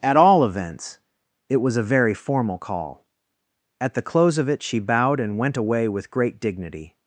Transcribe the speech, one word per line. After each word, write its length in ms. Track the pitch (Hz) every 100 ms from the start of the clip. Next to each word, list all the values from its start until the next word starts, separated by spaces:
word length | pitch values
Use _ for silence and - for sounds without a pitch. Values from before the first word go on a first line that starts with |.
At 140 | 131 143
all 260 | 180 190
events, 540 | 120 95 85 76 - - _ _ _ _ _
it 100 | 131
was 200 | 127 117
a 60 |
very 320 | 107 135 117
formal 420 | 101 - 139 113 90
call. 480 | - 92 78 67 _ _ _ _ _ _ _ _
At 140 | 127 -
the 60 |
close 360 | - 165 175 156
of 100 | 139
it, 140 | 143
she 180 | - 113
bowed 400 | 101 120 131 143
and 180 | 107 104
went 200 | 131 135
away 320 | 107 117 113
with 220 | 98 -
great 280 | 131 120 -
dignity. 560 | 110 95 85 78 80 _